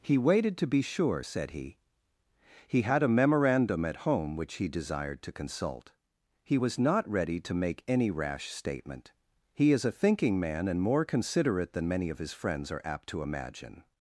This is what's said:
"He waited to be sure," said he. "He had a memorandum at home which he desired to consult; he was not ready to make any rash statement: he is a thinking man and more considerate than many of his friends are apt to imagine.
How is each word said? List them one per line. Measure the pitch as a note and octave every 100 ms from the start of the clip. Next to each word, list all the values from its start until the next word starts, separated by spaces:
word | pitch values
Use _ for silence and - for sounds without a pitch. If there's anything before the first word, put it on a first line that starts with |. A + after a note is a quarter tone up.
"He | - C#3
waited | B2+ G3+ A3 F3+
to | D3
be | C#3
sure," | C3+ - D#3 D#2
said | C2 - C#2+
he. | D2+ C2+ - _ _ _ _ _ _ _ - _
"He | C3
had | A2 C#3+
a | C#3+
memorandum | A#2 C#3 D3+ C#3 C3 A2+ E2+
at | E2 C#2 G#2
home | F#2+ D2+ D#2
which | D#2+
he | - F2+
desired | E2 D2 D2 D2 C#2
to | -
consult; | - C#2+ - E2 B1 - _ _ _ _ _
he | _
was | C3+ B2 -
not | B2+ G3+ D3
ready | G2+ E2 E2+
to | -
make | F2+ F2 E2 -
any | B2+ A2+
rash | D#2 D2 C#2+ -
statement: | - - C#2 C#2 C2 - _ _ _ _
he | - D3
is | C3+ A#2+
a |
thinking | - G3+ G#3+ C3 F#2+
man | E2+ D#2 F#2+
and | F2+
more | G2 C#3+
considerate | D#3+ C3 G2+ - C#3 F2+ E2+
than | F2+ E2+
many | F#2 E2+
of | D2+
his | D#2
friends | - G#2 D2+ C#2+
are | D#2
apt | D#2+ D2 -
to | F2
imagine. | D2 D2 B1 - A#1 - _ _